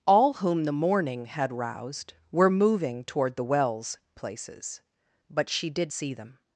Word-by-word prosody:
All 215 +9 +8
whom 175 - 0
the 150 - 0
morning 150 -6 +1
had 135 0 -3
roused 120 +3 -7 0.2
were 185 +4 +7
moving 190 - +2
toward 130 0 -1
the 125 - -3
wells 120 -4 0
places, - - -10 0.5
but - - -1
she 165 - 0
did 160 0 -3
see 145 -3 -4
them. 120 +2 -15
145 Hz, 155 wpm, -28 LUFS, 125-175 Hz, 0.5 s, All